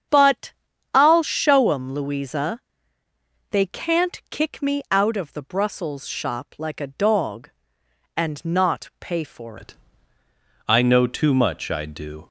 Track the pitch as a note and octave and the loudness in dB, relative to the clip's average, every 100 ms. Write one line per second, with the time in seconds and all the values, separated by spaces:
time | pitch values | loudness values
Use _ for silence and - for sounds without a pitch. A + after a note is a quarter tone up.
0 | _ C#4+ C#4 - - _ _ _ _ C4 | _ 6 6 2 -10 _ _ _ _ 4
1 | D4 E4 D#4 - - C#4 A#3 C#3 B2+ C#3 | 6 6 2 -2 4 4 4 0 -2 -6
2 | C#3+ C#3+ C3+ D3+ D3+ A#3 _ _ _ _ | -4 -4 -4 -4 -4 -6 _ _ _ _
3 | _ _ _ _ _ G3+ G3 - - E4 | _ _ _ _ _ -2 -2 -4 -2 0
4 | F4+ - _ - D#4 - C#4 C#4+ - G3 | 0 -6 _ -6 -6 -2 -4 -4 0 0
5 | G#3+ G#3+ D#3 - C#3 F#3 G3+ - D#3+ C#3 | 0 -2 -6 -10 -6 -4 -4 -4 -8 -8
6 | - - C#3+ A#2+ - - D#3 - C#3+ - | -10 -6 -4 -6 -8 -8 -8 -6 -10 -2
7 | G#3 G#3 B2+ G#2+ - _ _ _ _ _ | 0 2 -2 -8 -16 _ _ _ _ _
8 | _ - E3 D3 E3 F3 F#3 C#3+ - _ | _ -4 -4 -4 -2 0 0 -2 -10 _
9 | - F3 D#3 - A#2 G#2+ - - _ _ | -6 -6 -6 -12 -14 -14 -20 -20 _ _
10 | _ _ _ _ _ _ - A#2 B2 B2 | _ _ _ _ _ _ 0 2 6 4
11 | B2 - D3+ C3 G#2+ D#2 - D2+ D#2 D2+ | 4 0 2 2 2 -2 -6 -6 -6 -8
12 | D2+ D#2 - | -10 -10 -14